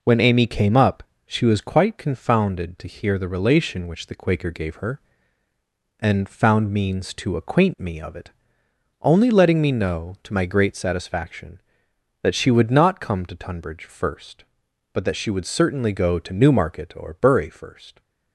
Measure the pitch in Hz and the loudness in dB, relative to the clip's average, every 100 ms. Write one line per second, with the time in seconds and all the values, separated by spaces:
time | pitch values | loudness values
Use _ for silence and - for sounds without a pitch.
0 | - 117 123 120 117 - 104 120 113 - | 2 4 4 4 2 2 2 4 4 0
1 | - _ _ - 120 107 - 156 208 - | -20 _ _ -2 2 2 2 0 0 -2
2 | 151 131 - 113 101 90 85 87 92 - | -8 -6 0 0 0 -4 -8 -10 -18 -6
3 | 104 98 92 92 104 160 - 92 87 80 | -4 -4 -4 -2 2 2 0 -8 -10 -12
4 | - - - 90 87 80 78 - 104 143 | -14 -8 -4 -2 -4 -6 -10 -6 -8 -8
5 | _ _ _ _ _ _ _ _ _ _ | _ _ _ _ _ _ _ _ _ _
6 | 110 98 98 - 113 107 107 104 95 95 | 0 0 -2 0 2 2 0 -2 -2 -4
7 | 90 - 107 90 - - 190 - 90 80 | -8 -10 -6 -6 -2 2 2 0 -10 -10
8 | 76 85 - _ _ _ _ _ _ _ | -12 -14 -18 _ _ _ _ _ _ _
9 | - 175 247 208 175 165 147 123 95 85 | 2 4 4 6 4 4 2 0 0 -2
10 | 82 95 - 98 90 101 98 - 92 87 | -8 -14 -6 -4 0 2 0 0 -4 -4
11 | - 87 80 - 82 87 _ _ _ _ | -4 -8 -8 -14 -18 -20 _ _ _ _
12 | _ _ 98 - 135 120 117 135 175 185 | _ _ -4 0 2 4 4 4 2 0
13 | - 95 90 92 - 87 80 82 - - | -6 -6 -6 -12 -12 -10 -12 -14 -20 -6
14 | 78 71 - - _ _ _ _ _ - | -6 -6 -20 -20 _ _ _ _ _ -6
15 | 95 90 - 95 87 - 123 135 117 98 | -4 -4 -4 -4 -6 -2 0 0 -4 0
16 | 90 87 - 95 139 120 85 - 78 82 | -2 -2 -6 2 4 4 0 -6 -16 -14
17 | 80 - 127 123 73 - - - - _ | -16 0 2 2 -2 -14 -20 -20 -20 _
18 | _ _ _ | _ _ _